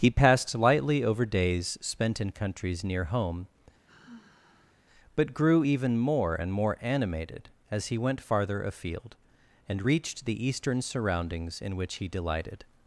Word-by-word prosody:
He 120 - +8
passed 130 0 +6
lightly 140 +4 +5
over 115 +1 +2
days 90 -4 0
spent 115 -1 -2
in 100 -3 -3
countries 90 -3 -5
near 90 -2 -2
home, 90 -4 -3 1.7
but 155 -3 +1
grew 160 +2 +6
even 135 -5 +2
more 120 - +2
and 85 +3 -4
more 105 +1 0
animated 110 - -3 0.2
as 105 -2 -3
he 120 - -2
went 130 +2 -1
farther 100 -1 -1
afield, 85 -2 -8 0.5
and 100 -1 -4
reached 145 +3 0
the 115 +1 -2
Eastern 130 -1 -1
surroundings 85 - -3
in 95 -2 -6
which 90 -1 -4
he 95 - -6
delighted. 85 -3 -5
105 Hz, 145 wpm, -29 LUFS, 90-130 Hz, 1.7 s, He